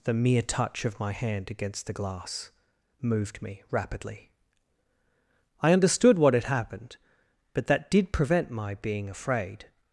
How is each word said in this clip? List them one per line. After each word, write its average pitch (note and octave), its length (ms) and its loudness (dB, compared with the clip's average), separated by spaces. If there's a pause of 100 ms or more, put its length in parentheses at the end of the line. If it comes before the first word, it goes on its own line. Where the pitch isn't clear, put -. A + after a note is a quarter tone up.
The A#2+ 100 0
mere A#2+ 280 4
touch - 440 -4
of A2 140 -4
my G2+ 120 -2
hand G2+ 420 -4
against G2+ 360 -8
the G#2+ 60 -6
glass F#2+ 580 -8 (500)
moved A2 420 -2
me G2+ 260 -12
rapidly. G#2+ 640 -6 (1300)
I D#3 120 6
understood F#3+ 440 6
what D3 160 6
had A#2+ 120 0
happened, A#2 520 -6 (560)
but C3 140 -4
that C#3+ 240 0
did F#3+ 220 2
prevent D#3+ 360 0
my G#2+ 260 -6
being G#2 340 -6
afraid. G2+ 560 -6 (280)